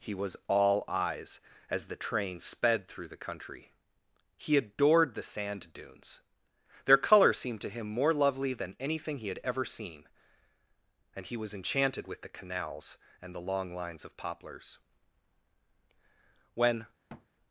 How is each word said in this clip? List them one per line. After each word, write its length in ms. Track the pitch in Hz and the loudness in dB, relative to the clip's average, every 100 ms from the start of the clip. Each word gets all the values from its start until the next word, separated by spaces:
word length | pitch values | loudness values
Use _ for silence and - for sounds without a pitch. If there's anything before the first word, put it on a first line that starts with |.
He 140 | - | -6
was 200 | 95 98 - - | -4 -4 -4 2
all 360 | 101 101 101 - | 4 6 4 0
eyes 520 | 92 87 78 80 - _ - _ | -2 0 -4 -10 -14 _ -20 _
as 160 | 95 | -6
the 100 | 85 | -4
train 440 | 117 - 117 98 87 | -8 -2 -2 -2 -4
sped 480 | - - 120 113 95 | -6 2 2 2 -2
through 200 | - 85 | -10 -10
the 160 | - | -10
country; 480 | - 82 - 65 - _ _ _ _ _ _ | -10 -10 -12 -14 -18 _ _ _ _ _ _
he 220 | _ - 147 | _ 2 2
adored 560 | 110 - 143 165 151 | 2 4 6 8 4
the 80 | 107 | 0
sand 500 | - 107 101 101 82 | -6 -6 -6 -6 -10
dunes, 500 | - 73 65 - - _ _ _ _ _ - | -14 -16 -16 -16 -16 _ _ _ _ _ -10
their 120 | - 135 | 6 6
colour 360 | - 214 160 | 8 8 8
seemed 280 | - 127 110 | 4 -4 -4
to 80 | 107 | -4
him 160 | 113 | -4
more 260 | 107 110 147 | -4 0 2
lovely 440 | 151 139 131 135 | 4 2 2 -4
than 200 | 123 90 92 | -4 -6 -6
anything 400 | 139 160 - 139 | -6 -6 -6 -6
he 80 | 107 | -6
had 100 | 92 | -4
ever 200 | 131 127 | -4 -4
seen; 460 | 127 - 98 76 - _ _ _ _ _ _ _ _ _ _ | -4 -6 -10 -12 -20 _ _ _ _ _ _ _ _ _ _
and 120 | - 95 | -12 -8
he 100 | 117 | -6
was 160 | 107 | -6
enchanted 540 | 98 90 139 135 117 | -6 -4 0 0 -2
with 160 | 98 90 | -8 -10
the 80 | - | -10
canals 680 | - 90 92 80 73 - - _ _ | -14 -8 -6 -6 -8 -10 -14 _ _
and 140 | 92 | -12
the 60 | 87 | -8
long 340 | 90 95 92 | -2 -2 -2
lines 300 | 90 87 82 | -6 -8 -10
of 100 | 82 | -16
poplars. 640 | - 85 85 82 67 - - _ _ _ _ _ _ _ _ _ _ _ _ _ _ _ _ _ | -8 -8 -8 -12 -14 -14 -18 _ _ _ _ _ _ _ _ _ _ _ _ _ _ _ _ _
When 320 | - 120 117 113 _ _ - _ _ _ | 2 4 4 -6 _ _ -18 _ _ _